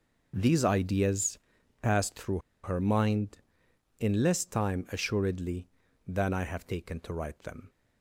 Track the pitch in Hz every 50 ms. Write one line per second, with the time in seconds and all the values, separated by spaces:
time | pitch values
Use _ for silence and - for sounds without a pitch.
0 | _ _ _ _ _ _ - 92 98 123 165 151 123 98 101 98 92 92 95 95
1 | 98 98 98 95 - - - - _ _ _ _ _ _ _ _ - 120 104 104
2 | 98 - - - - - 98 85 - _ _ _ - - 92 90 92 101 107 107
3 | 107 107 107 104 104 101 - _ _ _ _ _ _ _ _ _ _ _ _ _
4 | 117 104 101 104 127 170 185 - - _ - 113 104 98 92 90 90 - - 87
5 | - - 107 104 98 98 92 90 87 87 87 90 90 _ _ _ _ _ _ _
6 | _ - 92 101 98 95 95 92 90 - 95 85 - - 95 87 - - 87 82
7 | - - 85 82 80 76 - _ - - - - 95 - _ _ _ _ _ _